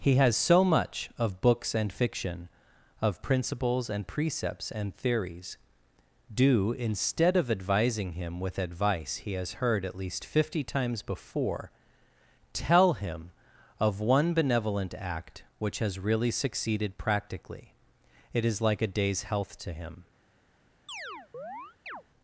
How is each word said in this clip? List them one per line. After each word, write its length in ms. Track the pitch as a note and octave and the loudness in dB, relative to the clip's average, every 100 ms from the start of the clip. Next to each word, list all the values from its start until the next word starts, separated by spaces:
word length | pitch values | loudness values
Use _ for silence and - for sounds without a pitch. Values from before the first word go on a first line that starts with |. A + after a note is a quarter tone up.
He 140 | C#3 | 4
has 200 | C3 C3 | 6 6
so 280 | A2+ - E3+ | 4 6 6
much 480 | F#3+ D3 F#2 - - - | 6 2 0 -8 -12 -2
of 220 | A2+ F#2 | -2 4
books 340 | A#2+ A#2+ - | 4 4 0
and 180 | A2+ G#2+ | -2 -2
fiction, 560 | - A#2+ - F#2 E2+ F2 _ _ _ _ _ | 0 -2 0 -6 -6 -12 _ _ _ _ _
of 180 | A2 F#2 | -2 0
principles, 680 | - C3 B2 B2 B2 B2+ A#2 | 0 0 0 -2 0 -2 -2
and 200 | G#2 G2+ | -4 -4
precepts, 640 | - D#3 - F#2 F#2 - | -2 -2 -2 -4 -6 -8
and 240 | G#2+ G2+ | -4 -4
theories; 640 | - B2+ A#2 F2+ E2+ F#2 - _ _ _ _ _ _ _ | -2 0 0 -2 -8 -14 -16 _ _ _ _ _ _ _
do, 380 | A2 C3+ A#2+ G2 | 4 6 6 4
instead 680 | A#2+ A#2 G#2 - - E3+ F3+ | 0 -2 -2 -2 2 4 4
of 140 | B2+ | 0
advising 640 | G#2 F#2+ G2 A#2+ A2 F#2 | -2 2 2 2 0 -4
him 260 | E2 E2+ F2 | -4 -4 -2
with 180 | F#2 - | -4 -2
advice 600 | F2+ F2 G2+ F2+ D#2 - | -4 0 0 0 -4 -8
he 160 | - | -4
has 260 | F#2 F#2 - | -4 -4 -2
heard 240 | B2 G#2+ | 0 0
at 100 | F2+ | -2
least 300 | F#2 F#2 - | -6 -6 -8
fifty 380 | - D#3 D3+ D#3+ | -2 0 0 -4
times 400 | C3+ C#3 B2 A2+ | -4 -2 -2 -4
before, 680 | - F#2 - D3+ A#2 E2+ - _ _ _ _ _ _ _ _ | -6 -8 -6 -2 -2 -2 -8 _ _ _ _ _ _ _ _
tell 420 | - - F3 F#3 | -8 4 6 6
him 360 | A2 G2 D#2+ E2 _ _ - - _ | 2 -4 -6 -12 _ _ -20 -20 _
of 200 | G#2+ G2+ | 0 2
one 340 | G#2+ C3+ E3 | 4 4 4
benevolent 600 | E3 C#3+ A#2+ G#2+ G2+ F#2 | 2 2 2 2 -2 -2
act 480 | - F#2 E2 - - - _ | -6 -6 -6 -8 -20 -20 _
which 180 | G#2 - | -4 -2
has 220 | G#2+ F#2+ | -4 -2
really 320 | G2 A2 A#2+ | 0 2 0
succeeded 680 | - C3 - A#2 G#2+ G#2 - | 0 -4 -4 -2 -2 -2 -4
practically, 800 | - G#2 - F#2+ - F#2+ - _ _ _ _ _ _ | -2 -2 -2 -12 -10 -16 -16 _ _ _ _ _ _
it 100 | A#2+ | 0
is 160 | A2+ G2+ | 0 2
like 220 | A2 G#2+ | 0 2
a 60 | G#2+ | 0
day's 340 | G#2 G2+ F#2+ | 0 0 0
health 340 | - G#2 G2 - | -2 -4 -4 -8
to 120 | G2 | -10
him. 340 | D#2+ D#2+ E2+ - _ _ _ _ _ _ _ - A5+ C#5+ - - B4 D#5 G#5 B5+ _ D#5 F5 _ _ | -8 -10 -12 -20 _ _ _ _ _ _ _ -16 -12 -12 -14 -14 -12 -10 -12 -14 _ -16 -16 _ _